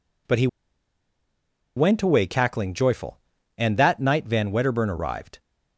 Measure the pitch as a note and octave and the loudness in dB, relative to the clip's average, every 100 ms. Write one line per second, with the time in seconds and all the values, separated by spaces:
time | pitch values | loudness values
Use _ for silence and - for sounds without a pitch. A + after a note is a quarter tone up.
0 | _ _ - A#2+ B2+ _ _ _ _ _ | _ _ -2 0 0 _ _ _ _ _
1 | _ _ _ _ _ _ _ B2 E3 A3 | _ _ _ _ _ _ _ 0 2 2
2 | F#3+ C3+ F#2+ - B2 - F#2+ F2+ C3 A#2 | 2 2 2 0 -2 -2 -6 0 0 0
3 | - - _ _ _ - A2+ G#2 D3+ - | -8 -14 _ _ _ -4 -2 2 2 2
4 | C3+ D3+ - A2+ G#2 G#2+ C3 A#2 A2 E2 | -2 -2 -2 -2 -2 -2 -2 -2 -2 -4
5 | D#2 A1+ - - _ _ _ | -6 -6 -12 -20 _ _ _